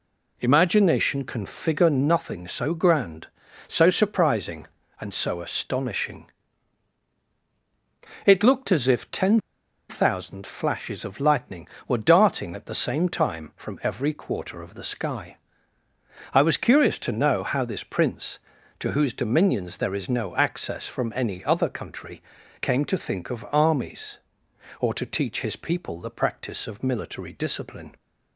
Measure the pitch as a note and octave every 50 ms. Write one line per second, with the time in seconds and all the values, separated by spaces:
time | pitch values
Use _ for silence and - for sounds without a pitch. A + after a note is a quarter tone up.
0 | _ _ _ _ _ _ _ _ - A#2+ C#3 D#3 F3+ F3 - G#3+ G#3 F3+ C#3 A#2
1 | - - - C#3 C3 C3 - A#2 G2+ - - - - E3 D#3 - F3 E3 D3+ C3
2 | C3+ D3 E3+ D#3+ - - G2+ F2 F2+ F2 - - B2 C#3 E3+ D#3+ F#3 F3 E3 D3
3 | A2 E2+ D#2 D#2+ - - _ _ _ _ - - - - - - D#3+ F#3 F3 -
4 | G#3+ G3+ - - E3+ D3 B2 G#2+ F2+ - E2 D#2+ - - _ _ _ _ _ -
5 | - G#2 - - - - F#2 F2 E2+ - - - - _ - C3 C#3 A#2+ F#2+ -
6 | - - E2 D#2+ - _ _ _ _ _ _ _ _ _ _ _ _ _ _ _
7 | _ _ _ _ _ _ _ _ _ _ _ _ _ _ _ _ _ _ _ _
8 | - - - - - G#3 G3 F3 - A#3 C#4 - - - F#3 C#3+ A#2 B2+ B2 A2+
9 | - _ - - F#3 G3 A3 A#3 - _ _ _ _ _ _ _ _ _ - -
10 | F#3+ C3+ G#2 F#2 F2+ - - G2 F#2+ - - - - D3+ C3+ - - - G#2+ F#2
11 | - G#2 F#2+ - C#3 D3+ D3 B2 - _ F#2+ E2+ D#2+ - - - - - C3 A2+
12 | G#2 - E3 F#3 G#3+ F#3+ - - G#2 E2+ F2 G#2 - - - - - - B2 D3+
13 | F3+ F3 - - E3 A2 E2 E2 D#2 D#2 _ _ - - G2+ - - A2+ F#2+ G#2+
14 | C3+ D3+ D3 - - - A2 F2 D#2 - - E2+ E2+ E2 F2 - F#2+ - - -
15 | - D3+ C3+ G#2+ F2 F2 - _ _ _ _ _ _ _ _ _ _ _ _ _
16 | _ _ _ - - - - C#3 D3 D#3+ D3 - - - B3+ D4+ D4 D#3 - -
17 | - - G#2+ A2 C#3 D3 A#2 F#2+ F#2+ - - C#3 B2+ A#2 G#2+ F2+ - _ - -
18 | E3 B2+ F2+ - - - - - _ _ _ _ _ _ _ _ - A#2 G2 C#3+
19 | D3+ B2+ - - A#2+ G#2+ A#2 D#3 G3 F#3+ C3+ G2+ F2+ F2 - - A#2+ G2 G2 G2+
20 | F2+ B2+ B2 B2 G#2+ F2+ E2+ A2+ D3 D3+ - - - - F2 D#2+ - - - -
21 | A#2+ A2+ - B2+ B2+ G#2+ F#2 F2+ - C3+ E3 E3+ F3 - - - - E2+ E2 -
22 | - E2 - - _ - - - - - - _ - - B2 C3 D3 - G3 -
23 | - - A2 F#2+ F2 - B2+ A2+ A#2 - - D3+ D3+ D#3+ D#3 C3+ F#2 D#2+ - -
24 | - - - _ _ _ _ _ _ _ _ _ - - - - - A#2 G#2+ -
25 | B2+ - - - D3 A#2 - - - A2 - - - - F3 F3 - - F2 E2+
26 | F2+ A#2 _ - C3+ A#2+ - _ - - F2 - - A2+ G#2 - - C3 B2+ G#2
27 | E2+ - - - F#2 E2+ E2+ _ D#3 D3 - - B2+ - - F#2 D#2+ D2 - _
28 | _ _ _ _ _ _ _